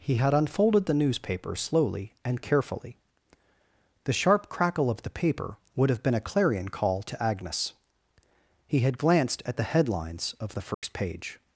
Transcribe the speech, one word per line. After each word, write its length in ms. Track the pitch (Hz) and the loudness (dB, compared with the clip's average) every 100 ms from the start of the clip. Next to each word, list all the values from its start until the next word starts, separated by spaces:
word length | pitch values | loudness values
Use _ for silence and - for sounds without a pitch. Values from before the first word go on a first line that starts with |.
He 140 | - | 0
had 180 | 120 135 | 2 4
unfolded 540 | 143 147 - 220 208 190 | 4 2 2 4 4 4
the 80 | |
newspaper 600 | 147 143 120 - 92 95 | 2 2 0 -4 -4 -4
slowly 600 | 95 - 165 131 98 101 _ | -6 0 2 2 -2 -8 _
and 160 | 123 123 | -4 -4
carefully, 560 | - 143 - - - - _ _ _ _ _ _ _ _ _ _ | 2 2 2 -8 -10 -18 _ _ _ _ _ _ _ _ _ _
the 80 | - | -4
sharp 360 | - 180 202 - | 0 4 4 2
crackle 400 | - 175 175 127 | -2 -2 2 0
of 140 | 110 | 0
the 80 | - | -6
paper 460 | - 170 - 98 107 _ | -2 -2 0 -6 -10 _
would 160 | - 135 | 0 2
have 100 | 120 | 2
been 140 | 139 | 0
a 60 | 117 | 0
clarion 480 | - 202 185 101 87 | 0 0 2 0 -4
call 340 | - 104 92 | -2 0 0
to 200 | - 117 | -6 -2
Agnes. 500 | 113 98 90 - - - _ _ _ _ _ _ _ _ | -2 -2 -6 -6 -6 -8 _ _ _ _ _ _ _ _
He 140 | _ 143 | _ 2
had 180 | 127 123 | 2 2
glanced 460 | 151 175 131 - | 2 4 2 -4
at 120 | - 113 | -6 -6
the 140 | 113 | 0
headlines 600 | 160 139 92 80 85 - - | 2 2 -2 -4 -8 -8 -8
of 160 | 104 | -8
the 60 | 98 | -8
first 300 | - - - | -6 -8 -8
page. 460 | - 95 85 - - _ | -6 -6 -6 -12 -14 _